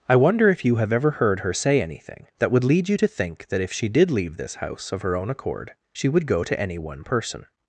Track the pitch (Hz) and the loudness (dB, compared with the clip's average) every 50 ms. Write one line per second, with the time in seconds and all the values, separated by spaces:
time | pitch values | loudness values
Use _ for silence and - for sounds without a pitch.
0 | _ - 127 123 131 165 220 226 226 202 185 - - 123 120 110 110 104 113 120 | _ 4 6 6 6 6 4 6 4 4 4 4 2 2 2 2 2 2 0 2
1 | 139 151 147 - 127 104 95 95 - 95 87 - - 139 143 135 90 80 73 - | 2 0 0 2 2 2 2 0 -2 -4 -4 0 0 2 2 2 0 -2 -8 -14
2 | _ - - - - _ _ _ 117 104 120 127 123 127 151 185 175 196 208 196 | _ -18 -18 -18 -20 _ _ _ 0 2 2 2 4 4 2 2 2 0 0 0
3 | 220 202 - - 98 85 80 _ - _ 98 95 92 90 - - - 104 104 147 | 0 -2 0 -4 -6 -6 -6 _ -8 _ -2 -2 -2 -4 -4 -4 -4 0 2 2
4 | 185 180 143 104 90 82 80 - 65 - - - - 76 - - - - - 95 | 2 4 2 -2 -2 -4 -8 -10 -10 -12 -8 -10 -8 -10 -8 -10 -8 -8 -8 -4
5 | - 95 90 90 92 101 - - - 90 65 50 - - - _ _ _ _ - | -2 -2 -2 -2 -2 -6 -8 -6 -6 -6 -6 -6 -10 -16 -18 _ _ _ _ -4
6 | - 135 143 180 165 131 101 85 - - - - 101 92 85 85 78 78 71 69 | -2 0 0 0 2 2 0 0 0 -2 -4 -4 -4 -6 -6 -8 -8 -10 -12 -14
7 | - - 131 117 - - - 58 - _ _ _ _ | -6 -2 -2 -2 -2 -4 -12 -12 -16 _ _ _ _